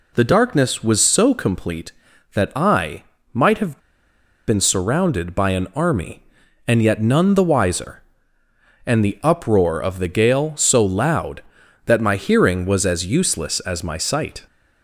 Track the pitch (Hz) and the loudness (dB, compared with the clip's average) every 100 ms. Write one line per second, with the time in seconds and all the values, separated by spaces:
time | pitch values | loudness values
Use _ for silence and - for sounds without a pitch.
0 | _ - 120 185 240 151 127 - 110 107 | _ -2 2 2 2 2 0 -2 0 2
1 | - - 247 247 110 90 - 82 - _ | 2 4 2 2 -2 -4 -6 -8 -12 _
2 | _ _ _ - 95 131 190 139 80 - | _ _ _ -2 -2 0 0 0 -2 -10
3 | _ _ _ 110 165 220 190 135 _ _ | _ _ _ 0 0 2 -4 -8 _ _
4 | _ _ _ _ - 104 - 98 92 151 | _ _ _ _ -2 0 0 0 0 0
5 | 190 87 87 92 98 92 92 139 175 135 | 0 -2 -4 -2 0 0 -4 -2 -2 -2
6 | 78 - _ _ _ _ - 117 110 107 | -6 -14 _ _ _ _ 0 2 2 2
7 | 110 139 190 196 180 139 92 90 - - | 2 2 4 2 2 2 2 -2 -10 -18
8 | _ _ _ _ _ _ _ _ - 117 | _ _ _ _ _ _ _ _ -2 2
9 | 104 - 151 170 120 104 85 80 95 92 | 2 0 -2 0 2 2 2 0 -4 -4
10 | 90 107 113 131 156 147 - 123 101 92 | -4 0 2 2 -2 -2 2 2 2 0
11 | 143 139 78 71 - _ _ _ - 113 | 0 -2 -6 -12 -20 _ _ _ 0 2
12 | 107 101 - 226 139 90 90 98 92 85 | 2 -2 0 2 4 2 -2 0 0 -2
13 | 90 151 - - 76 - - 85 87 80 | -2 -2 -2 -4 -6 -6 -6 -8 -8 -6
14 | - 143 151 - - _ _ _ | -4 -4 -6 -12 -20 _ _ _